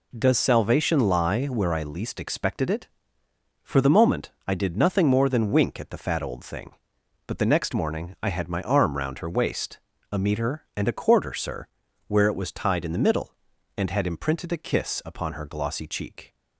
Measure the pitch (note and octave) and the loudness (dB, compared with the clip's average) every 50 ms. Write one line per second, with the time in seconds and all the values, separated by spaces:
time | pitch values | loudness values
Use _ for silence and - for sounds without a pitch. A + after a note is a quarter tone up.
0 | _ _ - A#2 B2+ C3 B2+ - - - B2 A#2 G#2 G2+ A#2+ D3+ - - E3+ C#3+ | _ _ -6 0 2 2 2 2 2 4 4 4 4 4 2 2 2 2 2 2
1 | A#2 G2 F2+ F2 E2+ E2+ F#2 A#2 C#3 C#3+ B2+ A2+ G2 F2 E2 D#2+ D#2 D2+ D2 E2+ | 4 4 4 2 2 2 0 0 -2 -2 -2 0 0 0 0 -2 -2 -4 -6 -6
2 | G#2+ - - - - - - - - F#2+ - - C3+ B2+ G3 B3 - _ _ _ | -6 -6 -6 -8 -8 -8 -6 -2 -2 -4 -2 -2 -2 -2 -2 -4 -6 _ _ _
3 | _ _ _ _ _ _ _ _ _ _ _ _ _ - - C#3 B2 C3+ D#3 G3+ | _ _ _ _ _ _ _ _ _ _ _ _ _ 2 2 4 6 6 6 6
4 | A#3 D#3+ F#2 D2 - - _ _ _ - G2 F2 G2+ F2+ E2 G2 C#3 F#3 - G3+ | 6 6 4 -2 -4 -12 _ _ _ -4 -2 0 0 -2 2 2 2 2 4 4
5 | E3+ C#3 B2+ C3 C3+ C#3 B2+ A#2 A2 G2+ A2 D#3 B2+ D#2 - - D#2 _ - D#2+ | 4 4 4 4 4 4 2 2 2 2 4 2 2 2 -2 -10 -10 _ -10 -8
6 | - F#2 E2+ D#2 D2 C#2 B1 B1+ - - - C2 G1+ - - _ _ _ _ _ | -4 -4 -2 -2 -2 -6 -8 -10 -10 -10 -10 -10 -12 -14 -20 _ _ _ _ _
7 | _ _ _ _ _ - G#2 - A2 A2 C#3 E3 - - - G#2+ E2 D2+ D#2 D#2+ | _ _ _ _ _ -10 -2 0 2 2 2 2 0 -2 -2 -2 -2 -2 -2 -4
8 | E2+ F2+ - _ - G#2 E2 F2+ E2+ E2 F2 F2 - G2 C3 C#3+ A#2+ E2 C#2 C#2 | -8 -8 -8 _ -4 -2 -2 -2 -4 -4 -4 -6 -2 2 2 4 4 2 0 -2
9 | C#2 C2+ C2+ - - E2+ F2+ A#2 A#2+ - - - - - - _ _ _ _ _ | -4 -4 -6 -6 -6 -2 -2 0 -2 -2 -2 -6 -8 -10 -12 _ _ _ _ _
10 | _ _ - G2 F#2+ G2+ G#2 G#2+ A#2 A#2+ D3 D#3 _ _ _ G#2+ G2+ A#2 A2 - | _ _ -4 0 0 0 0 0 -2 -4 -4 -6 _ _ _ -2 -2 -2 -2 0
11 | - - A#3+ G3+ - C#2 B1 - - - B1 - - _ _ _ _ _ _ _ | 2 4 4 4 4 -2 -6 -6 -6 -6 -6 -8 -12 _ _ _ _ _ _ _
12 | _ _ G#2 G#2 G2+ G#2 F#2 D2 F#2+ - _ - - G#2 F#2 F2 D#2+ E2 E2 F#2+ | _ _ 2 4 4 4 2 -2 -4 -6 _ -4 -2 0 0 0 -2 -2 -2 0
13 | C3+ G#3+ A3 F2 - - _ _ _ _ _ _ _ _ _ - G2+ F2+ F#2+ G#2 | 2 2 2 0 -4 -6 _ _ _ _ _ _ _ _ _ -4 -2 0 0 -2
14 | F2 F2 E2+ - - - D#3+ - - E3 F3 - - - - G#2 - - - - | 0 -2 -4 -2 -2 -2 -2 -2 -2 -6 -6 -6 -4 -2 -2 0 0 -2 -6 -6
15 | - - - - F2 D#2+ D2 D#2+ D#2 D2 - D2+ D2 D2+ - - D#2+ D2+ - - | -8 -10 -8 -6 -6 -6 -4 -6 -8 -8 -6 -4 -4 -4 -4 -6 -8 -8 -8 -8
16 | D#2+ - _ - - _ _ _ _ _ _ | -8 -10 _ -18 -20 _ _ _ _ _ _